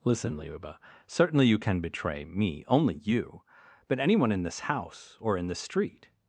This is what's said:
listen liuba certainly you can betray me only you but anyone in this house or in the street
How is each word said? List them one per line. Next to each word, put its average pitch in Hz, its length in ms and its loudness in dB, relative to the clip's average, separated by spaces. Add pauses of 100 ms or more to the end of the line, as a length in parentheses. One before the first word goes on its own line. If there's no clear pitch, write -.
listen 101 340 0
liuba 76 400 -12 (300)
certainly 156 400 4
you 110 120 6
can 98 220 0
betray 80 440 -6
me 82 440 -4
only 127 280 2
you 101 460 -2 (460)
but 127 120 0
anyone 143 320 4
in 92 120 0
this - 160 -6
house - 600 -6
or 110 160 2
in 87 120 -2
the 87 80 -2
street - 540 -6 (180)